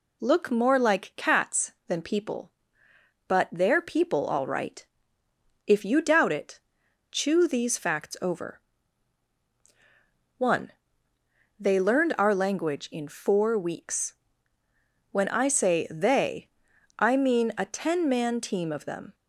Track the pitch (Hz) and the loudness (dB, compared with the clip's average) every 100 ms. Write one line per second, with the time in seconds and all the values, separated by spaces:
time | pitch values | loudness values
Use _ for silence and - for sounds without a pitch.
0 | _ _ 226 349 - 233 247 269 240 196 | _ _ 0 0 2 0 2 4 4 0
1 | - - - 247 - - - _ _ 170 | -4 -6 0 2 0 -6 -6 _ _ -6
2 | - 208 208 - - _ _ _ _ _ | -4 -6 -4 -10 -12 _ _ _ _ _
3 | _ _ _ 185 - 170 190 320 339 302 | _ _ _ 0 0 0 2 2 0 -2
4 | 349 147 - 147 135 143 135 - _ _ | 0 0 0 -4 -2 -4 -6 -12 _ _
5 | _ _ _ _ _ _ - 208 196 285 | _ _ _ _ _ _ 2 2 4 0
6 | 320 320 233 151 - - _ _ _ _ | 4 2 4 -2 -6 -20 _ _ _ _
7 | _ - 285 330 339 247 240 - 180 156 | _ -4 2 2 4 2 -2 -2 -2 -4
8 | - - 180 175 - - _ _ _ _ | -6 -6 -6 -4 -8 -14 _ _ _ _
9 | _ _ _ _ _ _ _ _ _ _ | _ _ _ _ _ _ _ _ _ _
10 | _ _ _ _ 247 170 - _ _ _ | _ _ _ _ 2 2 -2 _ _ _
11 | _ _ _ _ _ _ 202 190 185 262 | _ _ _ _ _ _ 2 2 4 4
12 | 330 - 202 196 190 196 160 143 - 165 | 2 2 2 2 0 0 -2 -4 -8 -10
13 | 143 - - 202 220 226 170 165 - - | -10 -4 0 2 2 0 -4 -6 -8 -6
14 | - _ _ _ _ _ _ _ _ _ | -8 _ _ _ _ _ _ _ _ _
15 | _ 196 196 - 269 - 202 165 - 160 | _ -4 -2 0 0 2 2 0 -2 -2
16 | 202 269 151 - - _ _ _ _ - | 2 2 0 -6 -16 _ _ _ _ -2
17 | 214 269 269 240 226 - 196 - 311 349 | 0 2 2 2 0 -4 -8 -4 -2 0
18 | 320 247 240 233 - 196 165 147 - - | 0 0 -2 -4 -4 -4 -4 -6 -8 -10
19 | - _ | -12 _